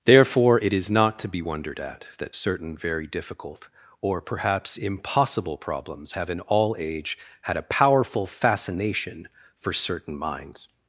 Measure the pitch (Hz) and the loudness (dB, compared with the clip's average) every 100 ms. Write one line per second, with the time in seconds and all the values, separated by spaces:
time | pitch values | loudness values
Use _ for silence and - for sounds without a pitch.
0 | - 135 127 127 120 117 101 98 95 107 | 10 8 8 4 4 4 2 0 2 4
1 | 110 - 104 90 82 78 76 69 69 65 | 4 2 -8 -6 -4 -6 -8 -10 -10 -12
2 | - - 71 - 104 92 80 76 85 82 | -20 -12 -8 -4 -2 -2 -6 -6 -4 -4
3 | 78 87 - - 73 73 - _ - _ | -4 -8 -8 -12 -14 -16 -20 _ -20 _
4 | 98 90 - 104 107 98 - - 98 98 | -2 -2 -4 -4 -2 -2 -4 -6 -6 -6
5 | - 139 131 - 87 73 - 71 71 71 | 0 2 2 0 -4 -8 -6 -8 -8 -10
6 | 76 95 87 87 - 107 107 113 80 80 | -8 -6 -6 -6 0 2 2 0 -4 -6
7 | 76 - - _ - 80 - - 139 135 | -8 -12 -16 _ -6 -6 -4 2 4 4
8 | 123 110 95 - 123 101 - 90 104 95 | 2 -2 -4 0 0 0 -4 -2 -2 -4
9 | - 85 87 _ _ _ 98 85 - 85 | -8 -14 -18 _ _ _ -4 -2 -2 -6
10 | - 73 78 71 71 73 - _ | -6 -6 -6 -6 -12 -18 -20 _